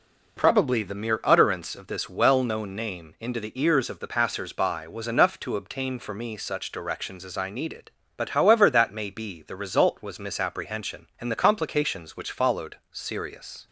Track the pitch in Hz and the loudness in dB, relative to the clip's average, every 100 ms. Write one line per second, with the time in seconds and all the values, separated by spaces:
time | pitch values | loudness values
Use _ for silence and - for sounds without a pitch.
0 | _ _ _ - 160 226 139 117 95 101 | _ _ _ 2 4 4 4 0 -2 -4
1 | 110 110 131 170 123 90 82 - 95 104 | -2 0 4 6 6 2 -4 -12 -8 -6
2 | - 95 120 135 123 110 104 98 113 87 | -6 4 6 6 2 -2 -2 -4 -6 -8
3 | 80 _ 120 117 107 127 156 147 113 95 | -12 _ -4 -4 -6 0 4 4 2 -8
4 | 101 120 117 - 90 - 95 82 80 104 | -4 0 0 -2 -8 0 0 0 -8 -8
5 | 113 120 180 - - 107 - - 131 127 | -2 4 4 2 -4 -4 -4 -6 -6 -6
6 | - 101 117 107 - 95 - 92 87 82 | -8 -8 -8 -8 -6 -6 -6 -6 -4 -4
7 | - 92 92 95 95 110 156 - - _ | -6 -10 -8 -6 -6 -4 -6 -8 -16 _
8 | _ - 117 147 180 226 190 120 117 107 | _ -6 -2 4 6 8 8 6 4 0
9 | 104 101 110 82 - 95 98 123 175 - | -6 -6 -8 -8 -10 -8 -2 4 2 2
10 | 104 95 101 - 107 - - 110 - 80 | -10 -8 -8 -4 -4 -4 -6 -6 -6 -10
11 | - _ 120 113 202 214 156 147 147 92 | -16 _ -6 2 2 2 0 0 -2 -4
12 | 80 - - - 127 95 80 - _ - | -10 -10 -10 0 0 2 -4 -12 _ -12
13 | - 107 82 - - - - | -6 -6 -6 -10 -16 -18 -18